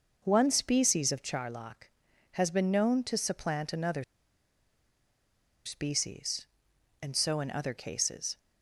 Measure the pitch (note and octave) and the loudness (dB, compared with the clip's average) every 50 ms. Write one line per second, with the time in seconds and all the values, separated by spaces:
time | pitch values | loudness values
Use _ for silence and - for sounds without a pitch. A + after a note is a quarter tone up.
0 | _ _ _ _ _ F#3+ G3 A3 B3+ C#4+ C4 - - - B3 B3+ B3+ - - E3 | _ _ _ _ _ 4 6 6 6 6 4 0 2 2 2 4 4 4 4 2
1 | C#3+ B2 D3 C3+ - - - C3+ B2 A#2+ A#2 A#2 A2+ A2+ - _ - _ _ _ | 2 0 -2 -2 -4 -6 -6 -4 -4 -6 -8 -8 -10 -12 -14 _ -20 _ _ _
2 | _ _ _ _ _ _ - - F#3 E3+ E3 G3 F#3+ F#3 G3 G3+ G#3 A#3 B3 C4 | _ _ _ _ _ _ 0 0 0 2 2 2 2 4 4 4 4 4 2 2
3 | B3 - A#3 G3+ - - F#3 - - E3+ D3+ D3 D#3 - - D#3+ E3 E3+ E3 D3 | 0 0 -2 -2 -2 -2 -4 -2 -2 -2 -2 -2 -2 -4 -4 -2 -2 -2 -2 -2
4 | B2+ _ _ _ _ _ _ _ _ _ _ _ _ _ _ _ _ _ _ _ | -6 _ _ _ _ _ _ _ _ _ _ _ _ _ _ _ _ _ _ _
5 | _ _ _ _ _ _ _ _ _ _ _ _ _ - - _ D3 D3 C#3+ - | _ _ _ _ _ _ _ _ _ _ _ _ _ -16 -8 _ -6 -2 0 -2
6 | - - - - - - - - - _ _ _ _ _ _ _ _ _ _ _ | -2 -2 -8 -10 -8 -6 -6 -6 -8 _ _ _ _ _ _ _ _ _ _ _
7 | - C#3 C3+ - - D#3+ D#3 D3+ C#3+ C3+ - D3 C#3+ C#3 A#2+ - - D3+ D#3+ - | -10 -4 -2 0 0 0 0 -2 -2 -4 -4 -4 -4 -6 -8 -8 -10 -8 -2 0
8 | - - - - - - - _ _ _ _ _ | 0 -2 -2 -6 -8 -8 -8 _ _ _ _ _